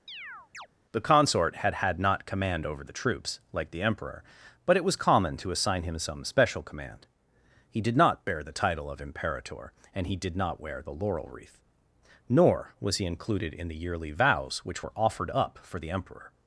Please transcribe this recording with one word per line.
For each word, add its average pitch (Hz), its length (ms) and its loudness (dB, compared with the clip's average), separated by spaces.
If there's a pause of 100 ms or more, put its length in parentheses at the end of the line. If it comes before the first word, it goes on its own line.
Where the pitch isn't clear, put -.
(920)
The 113 100 0
consort 143 540 4
had 98 180 0
had 90 260 0
not 98 240 2
command 92 400 -2
over 76 180 -6
the - 120 -14
troops, - 460 -4 (120)
like 80 200 -4
the 82 100 -4
Emperor, 101 420 -4 (400)
but 180 120 6
it 180 80 2
was 180 120 0
common 95 400 4
to 95 140 -6
assign 90 320 0
him 82 160 -4
some 73 260 -8
special 110 380 2
command. 67 460 -12 (600)
He 113 120 -4
did 113 160 0
not 151 280 4
bear 78 200 -4
the 78 140 -12
title 78 300 0
of 69 120 -8
Imperator, 71 720 -6 (200)
and 95 140 -4
he 98 80 -2
did 85 220 -4
not 90 240 -2
wear 71 220 -8
the 73 100 -10
laurel 82 360 -2
wreath. - 320 -18 (680)
Nor 135 520 6
was 101 180 0
he 101 60 0
included 87 480 -2
in 85 140 -8
the 80 100 -6
yearly 82 360 -4
vows 80 460 2
which - 260 -8
were - 120 -10
offered 104 360 0
up - 340 0
for - 160 -10
the 80 120 -6
Emperor. - 420 -8 (140)